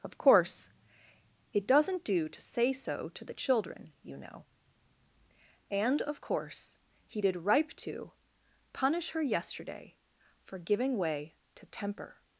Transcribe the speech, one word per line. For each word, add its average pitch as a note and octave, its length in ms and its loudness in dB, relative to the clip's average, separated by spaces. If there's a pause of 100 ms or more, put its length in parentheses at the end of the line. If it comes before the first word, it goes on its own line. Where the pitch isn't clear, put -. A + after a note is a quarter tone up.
Of - 140 -10
course, - 540 6 (800)
it G3+ 140 0
doesn't D4+ 360 4
do E3+ 260 0
to - 120 -12
say B3 320 0
so - 360 -4
to - 160 -12
the - 80 -10
children, - 680 -2
you C3+ 160 -12
know. - 280 -14 (1200)
And A#3 320 0
of - 220 -6
course - 580 -4 (280)
he G#3+ 140 -6
did F#3+ 180 2
ripe G#3+ 400 2
to - 360 -8 (600)
punish D4+ 400 0
her D#4+ 100 -2
yesterday F3 760 -4 (460)
for - 160 -12
giving G#3+ 400 0
way D#3+ 360 -2 (200)
to - 120 -18
temper. - 560 -6 (180)